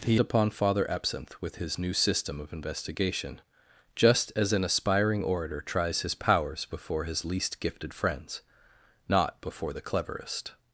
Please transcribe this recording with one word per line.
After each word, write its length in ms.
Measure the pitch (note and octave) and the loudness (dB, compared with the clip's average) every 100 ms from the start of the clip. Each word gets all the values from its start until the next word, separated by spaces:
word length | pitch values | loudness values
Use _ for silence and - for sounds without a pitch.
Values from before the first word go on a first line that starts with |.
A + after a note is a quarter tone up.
He 140 | - A2+ | 4 4
upon 320 | A2+ A2+ G#2+ | 4 4 2
Father 360 | - G2+ G2+ F#2 | 2 2 2 0
Absinthe 460 | F2+ - - B1 - | -2 -4 -6 -10 -8
with 140 | E2+ - | -8 -6
his 220 | E2+ - | -6 -2
new 140 | F2+ | -2
system 480 | F2+ - F2 - D2 | 0 2 0 -4 -8
of 120 | D2 | -8
investigation, 880 | D#2+ D#2 D#2 - F2 F#2+ - C#2 C2 _ _ _ _ _ - | -8 -6 -6 -8 -2 -2 -2 -8 -12 _ _ _ _ _ 4
just 360 | A#2 B2 - - | 6 6 0 0
as 160 | G2+ | 2
an 120 | G#2 | 2
aspiring 600 | F#2 - - G2 G#2+ G#2+ | 2 0 4 4 4 2
orator 360 | E2+ F2+ D#2 D2+ | 0 0 -2 -6
tries 420 | - F#2 E2+ E2+ | -2 0 0 -2
his 120 | F2 | -4
powers 520 | - - F#2 D2 D2+ - | -2 4 4 2 -6 -8
before 380 | - - D#2+ | -10 -4 -4
his 200 | D#2+ D#2+ | -2 -4
least 340 | E2 F#2 - - | -2 -2 -4 -4
gifted 340 | D#2+ - - | -4 -4 -12
friends, 500 | - F2+ C#2+ E2 - _ _ _ _ _ _ - | -2 -2 -2 -10 -16 _ _ _ _ _ _ 0
not 340 | F#2+ E2+ - | 2 2 -4
before 320 | - - D#2 | -10 -6 -6
the 80 | D2+ | -6
cleverest. 720 | - F#2+ D#2+ - - - - - _ | -2 -2 -2 -10 -10 -10 -10 -18 _